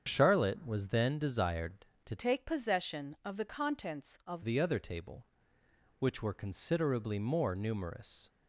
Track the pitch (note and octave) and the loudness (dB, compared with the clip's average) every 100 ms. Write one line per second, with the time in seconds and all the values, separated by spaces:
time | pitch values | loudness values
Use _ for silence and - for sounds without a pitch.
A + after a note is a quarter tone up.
0 | - - D3 G3 G2+ G#2 C#3+ G#2+ G2 A#2 | -2 6 8 8 4 0 -2 -4 2 2
1 | B2 D3 D3 A#2 F2 E2+ E2 F#2+ - _ | 2 2 0 2 2 2 -4 -8 -20 _
2 | - - B3 C4+ - D#4+ A3+ F#3 - D3+ | -10 -4 0 0 0 -4 0 0 0 -6
3 | C#3+ D3+ G#3 G3 G#3+ - D4 D4 F#3 D3 | -8 -8 -8 -6 -6 -4 -2 -2 -4 -8
4 | - - - F3 A2+ A#2+ E3+ A#2 - E2+ | -10 -18 -10 -6 0 2 2 0 -2 -8
5 | E2 - - _ _ _ _ _ _ _ | -8 -16 -18 _ _ _ _ _ _ _
6 | C3 - G#2+ - G2+ F#2 - E3 D#3 B2 | -2 0 -4 -4 -6 -6 -2 2 2 0
7 | A2 G2+ A2 E3 B2 F#2 G#2+ G#2+ F2 - | 0 -2 0 2 0 0 -2 -2 -4 -8
8 | - - - _ | -10 -10 -12 _